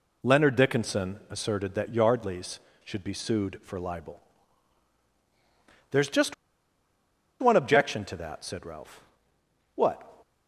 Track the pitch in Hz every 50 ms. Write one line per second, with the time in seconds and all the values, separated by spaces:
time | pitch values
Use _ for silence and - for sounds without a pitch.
0 | _ _ _ _ - 120 131 143 151 143 123 120 131 131 - 123 107 - - 104
1 | 92 92 98 107 - - 110 - - - 104 98 101 95 92 107 95 95 113 113
2 | 110 110 123 117 - 98 92 90 90 - - - _ _ _ _ _ - - 101
3 | 90 101 95 - - - 113 107 101 95 - - _ - 101 92 87 90 85 82
4 | 76 76 78 - _ _ _ _ _ _ _ _ _ _ _ _ _ _ _ _
5 | _ _ _ _ _ _ _ _ _ _ _ _ _ _ _ _ _ _ - 139
6 | 143 - - 277 294 - - _ _ _ _ _ _ _ _ _ _ _ _ _
7 | _ _ _ _ _ _ _ _ - 240 220 180 143 107 139 143 143 - - 110
8 | 98 - - 82 82 78 73 - - - 104 87 - 85 80 78 62 - - -
9 | _ _ _ _ _ _ _ _ _ _ _ _ _ _ _ - 233 156 - -
10 | - - - _ _ _ _ _ _